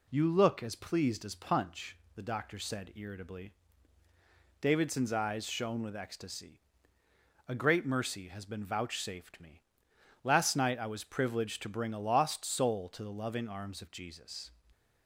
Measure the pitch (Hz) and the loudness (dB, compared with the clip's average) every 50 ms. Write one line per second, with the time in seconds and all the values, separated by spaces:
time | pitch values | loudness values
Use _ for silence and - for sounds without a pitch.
0 | _ _ 127 139 156 165 165 185 202 - - - 120 113 - - - - 175 170 | _ _ 2 2 4 4 8 8 8 8 6 2 -8 -8 -8 -10 -6 0 2 4
1 | 151 123 110 - - 104 - - - - 175 143 98 85 - - - - - _ | 4 4 2 0 -6 -10 -10 -10 0 2 2 2 2 0 -8 -12 -12 -12 -14 _
2 | _ - _ 113 98 110 113 107 - - - 98 - - 113 101 95 - - 107 | _ -16 _ -10 -6 -4 -4 -6 -6 -8 -10 -10 -6 -6 -6 -6 -8 -10 -12 -10
3 | 104 104 98 92 92 87 95 90 92 101 _ _ _ _ _ _ _ _ _ _ | -10 -10 -8 -10 -10 -10 -10 -12 -12 -14 _ _ _ _ _ _ _ _ _ _
4 | _ _ _ _ _ _ _ _ _ _ _ _ - 139 151 156 165 143 - 139 | _ _ _ _ _ _ _ _ _ _ _ _ 4 4 6 6 4 2 2 0
5 | 127 107 113 110 107 107 107 110 107 - - - 123 113 113 117 113 107 101 104 | 2 2 2 0 2 0 0 -2 -4 -4 -4 -4 -2 -2 -2 -2 -4 -4 -6 -8
6 | 95 - - - - 90 - - - 85 78 _ _ _ _ _ _ _ _ _ | -10 -10 -10 -12 -10 -10 -10 -12 -12 -16 -20 _ _ _ _ _ _ _ _ _
7 | _ _ _ _ _ _ _ _ _ - 127 117 123 147 165 175 - 135 131 127 | _ _ _ _ _ _ _ _ _ -8 -6 0 4 4 4 4 2 0 0 0
8 | 120 - - 101 92 90 95 104 101 98 113 107 104 92 107 107 120 120 - - | 0 -2 -6 -8 -10 -10 -12 -12 -10 -8 -8 -8 -4 -2 -2 -2 -2 -2 -4 -6
9 | - 113 92 90 - - - - 87 80 76 - _ _ _ _ _ _ _ _ | -6 -6 -8 -10 -12 -16 -20 -20 -20 -20 -20 -20 _ _ _ _ _ _ _ _
10 | _ - - _ - 123 139 139 - - - 143 131 127 123 117 113 110 107 104 | _ -20 -20 _ 2 4 4 6 6 4 4 4 4 4 2 0 -2 -4 -4 -6
11 | - _ - - 131 123 117 117 113 104 - - - 110 101 113 113 113 110 107 | -8 _ 0 0 2 2 2 0 0 0 -2 -6 -8 -6 -4 -2 -2 -2 -2 -4
12 | 104 107 117 135 156 147 - - - - - - 131 120 110 101 90 90 - - | 0 4 6 6 6 4 0 -6 -4 -4 0 2 4 4 4 0 -4 -8 -10 -8
13 | 107 104 101 104 110 117 110 120 117 113 98 98 98 98 95 - - - - - | -8 -6 -6 -4 -4 -2 -2 -2 -4 -4 -6 -6 -6 -6 -8 -10 -12 -12 -12 -12
14 | 90 85 82 87 65 - - - - - - _ _ _ _ _ _ _ _ _ | -12 -12 -12 -16 -16 -12 -12 -12 -12 -14 -18 _ _ _ _ _ _ _ _ _
15 | _ | _